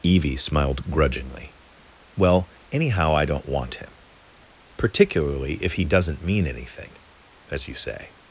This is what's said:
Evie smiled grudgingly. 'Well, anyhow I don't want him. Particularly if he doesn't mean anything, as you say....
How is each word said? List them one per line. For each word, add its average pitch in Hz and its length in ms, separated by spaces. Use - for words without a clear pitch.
Evie 85 320
smiled 69 540
grudgingly. 65 640
'Well, 92 320
anyhow 101 440
I 76 100
don't 71 220
want 65 280
him. - 220
Particularly 73 800
if - 180
he 92 120
doesn't 80 380
mean 92 240
anything, - 500
as 71 180
you - 60
say.... - 400